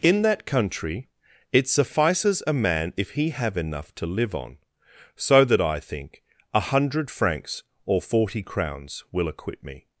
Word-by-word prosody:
In 185 +6 +5
that 215 -2 +2
country 100 - -2 0.4
it 130 +1 +5
suffices 165 - +3
a 155 - +2
man 90 - 0
if 100 -1 -3
he 150 +2 0
have 115 - -3
enough 80 -3 -5
to - - -6
live 105 +6 -2
on, - - -8 0.6
so 135 0 +7
that 125 - +4
I 75 -1 0
think 70 -1 -12 0.3
a - - +4
hundred 140 +1 0
francs 85 - -2 0.2
or - - +1
forty 110 -1 0
crowns 70 -7 -6
will - - -1
acquit - - -10
me." 70 -1 -14
115 Hz, 160 wpm, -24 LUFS, -, 0.6 s, so